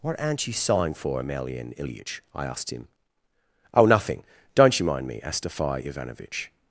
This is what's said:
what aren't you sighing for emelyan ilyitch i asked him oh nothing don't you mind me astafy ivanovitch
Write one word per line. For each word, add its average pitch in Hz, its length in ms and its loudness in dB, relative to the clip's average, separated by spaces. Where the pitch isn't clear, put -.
what 156 180 -4
aren't 151 280 -2
you 117 60 -6
sighing 87 420 2
for 67 260 -4
emelyan 64 560 -6
ilyitch 64 440 -10
i 71 100 -6
asked - 260 -8
him 60 160 -12
oh 117 120 10
nothing 110 380 4
don't 135 240 8
you 90 60 0
mind 65 220 -2
me 57 160 -10
astafy 69 600 -4
ivanovitch 62 680 -10